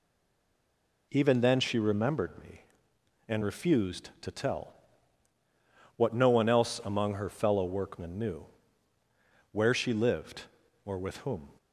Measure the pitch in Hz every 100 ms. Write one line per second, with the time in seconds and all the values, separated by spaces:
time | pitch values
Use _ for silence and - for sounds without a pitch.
0 | _ _ _ _ _ _ _ _ _ _
1 | _ 139 139 127 120 131 - 120 107 104
2 | 117 151 87 - 87 90 _ _ _ _
3 | _ _ - 110 104 - 175 139 95 87
4 | - - - - 131 82 - - _ _
5 | _ _ _ _ _ _ _ _ - -
6 | 117 110 127 120 110 120 117 - 98 101
7 | 104 101 98 - 107 101 90 98 92 -
8 | 85 92 113 78 - _ _ _ _ _
9 | _ _ _ _ _ 101 110 123 - 110
10 | 120 82 80 - - _ _ _ 101 95
11 | 95 - 143 95 71 - _